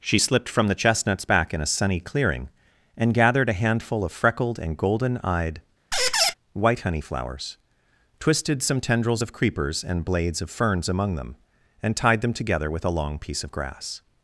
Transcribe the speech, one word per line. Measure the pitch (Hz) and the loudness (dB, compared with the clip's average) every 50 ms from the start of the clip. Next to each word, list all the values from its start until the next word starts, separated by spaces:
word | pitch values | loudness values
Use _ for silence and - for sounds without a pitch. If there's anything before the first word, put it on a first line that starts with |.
She | - - - | 0 2 2
slipped | 101 - - 131 120 - | 2 2 2 2 0 0
from | - - 127 113 | 2 2 2 4
the | 101 95 | 4 2
chestnut's | - - 113 113 - - 107 98 - - | 4 4 4 4 4 2 0 0 -2 0
back | - 104 87 78 - - | 2 2 2 2 0 -2
in | 78 | -2
a | 76 | -2
sunny | - - - 104 98 92 85 | -2 0 0 2 0 0 0
clearing | - - - 143 139 98 69 62 64 - _ _ _ _ _ _ _ _ _ | -4 -4 -2 0 0 0 0 -2 -8 -12 _ _ _ _ _ _ _ _ _
and | - 113 117 110 | 0 2 2 4
gathered | 120 117 117 123 139 127 117 | 6 4 6 6 4 2 2
a | 107 90 | 0 2
handful | 117 110 113 113 - - 120 110 95 | 2 2 2 0 -2 -2 -2 -2 -2
of | 82 | -2
freckled | - - - 117 113 - 127 120 117 - | -2 2 2 2 2 2 -2 -2 -2 -4
and | 80 82 78 | -4 -6 -2
golden | - - 95 107 110 127 123 123 120 - | 0 2 2 2 2 0 -2 -2 -2 -2
eyed, | 92 90 85 82 80 78 - _ _ _ _ _ _ - 605 508 508 - 855 784 719 - _ _ _ _ | 0 0 0 0 -2 -4 -8 _ _ _ _ _ _ -2 -2 0 0 0 0 0 0 -2 _ _ _ _
white | 104 101 113 120 - | 2 2 2 2 2
honey | - 98 82 78 | -2 -2 -2 -2
flowers, | - - 76 65 62 62 64 65 - - - _ _ _ _ _ _ _ _ _ _ _ _ _ | -4 -4 -6 -6 -6 -6 -8 -10 -12 -14 -14 _ _ _ _ _ _ _ _ _ _ _ _ _
twisted | - 156 156 - - - 151 131 - | 0 2 2 2 0 -2 -2 -2 0
some | - 139 127 | 0 0 0
tendrils | - - 120 117 113 117 117 113 | 2 2 2 2 2 0 0 0
of | 120 - | -2 -4
creepers | - - 139 107 - 92 71 71 80 - | -2 0 0 0 2 0 -2 -2 -2 -4
and | - 80 90 87 80 | -4 -2 -2 -2 0
blades | 95 90 87 82 87 82 - | 0 0 0 0 0 -2 -4
of | 85 82 | -8 -8
ferns | - - 120 110 98 90 82 - | -2 -2 0 0 2 0 0 0
among | 90 92 101 101 87 | 0 0 0 0 -2
them, | 73 64 58 62 _ _ _ _ _ _ _ _ _ | -4 -6 -10 -14 _ _ _ _ _ _ _ _ _
and | - 113 110 | -4 -2 -2
tied | - - 120 113 110 | 2 2 2 2 4
them | 113 120 | 2 -2
together | 110 - 113 107 92 76 76 76 | -2 -2 -2 0 0 0 0 -2
with | 78 80 - | -2 -2 0
a | 92 | 0
long | 85 82 76 73 73 76 | 0 0 -2 -2 -4 -6
piece | - - 73 - | -8 -8 -8 -8
of | - 73 | -8 -8
grass. | - - 69 67 - - - - - - _ _ _ _ | -6 -6 -6 -6 -8 -12 -12 -12 -12 -14 _ _ _ _